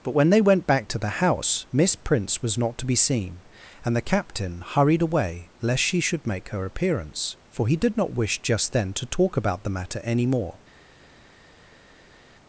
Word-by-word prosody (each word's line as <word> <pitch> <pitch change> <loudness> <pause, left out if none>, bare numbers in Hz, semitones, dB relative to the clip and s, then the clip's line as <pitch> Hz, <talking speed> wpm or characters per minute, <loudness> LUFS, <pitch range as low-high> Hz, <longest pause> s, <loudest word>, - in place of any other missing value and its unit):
But - - -5
when 150 +3 +5
they 215 +2 +7
went 195 -4 +5
back 135 -6 +2
to - - -3
the 105 0 -4
house, 180 -2 +2
Miss 160 +9 +4
Prince 110 - -1
was 115 -3 -1
not 120 0 -2
to 125 - -7
be 130 -1 0
seen, 95 -8 +2 0.4
and 120 0 -1
the 120 - -3
captain 100 - -3
hurried 145 - +3
away 90 - -2
lest 125 +2 +1
she 180 -3 +2
should 165 -3 -1
make 95 -5 -5
her 95 -3 -5
appearance, 100 - -3
for 115 - -3
he 160 - +3
did 225 +5 0
not 195 - -1
wish 115 -5 -1
just 115 -4 +1
then 105 -7 -1
to 125 - -4
talk 185 +8 0
about 100 -3 -2
the 95 -3 -4
matter 90 0 -7
any 120 +1 -1
more. 125 -2 -2
120 Hz, 190 wpm, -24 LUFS, 100-160 Hz, 0.4 s, they